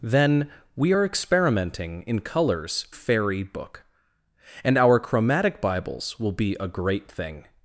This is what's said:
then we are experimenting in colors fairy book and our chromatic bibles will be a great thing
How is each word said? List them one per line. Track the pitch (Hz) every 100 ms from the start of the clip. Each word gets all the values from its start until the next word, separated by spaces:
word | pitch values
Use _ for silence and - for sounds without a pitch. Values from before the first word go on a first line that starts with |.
then | 113 131 143 147 143 - _
we | - 156
are | 196
experimenting | 196 - - 180 175 104 90 - 85 85
in | - 113
colors | - 160 156 85 76 - -
fairy | - - 113 104 95
book | 95 - - - _ _ _ _ _ _ - -
and | 131 131
our | 123 120
chromatic | - 117 113 151 202 -
bibles | 98 92 85 65 - -
will | 110
be | 92 104 -
a | 95
great | 92 92 98 -
thing | - 82 78 - _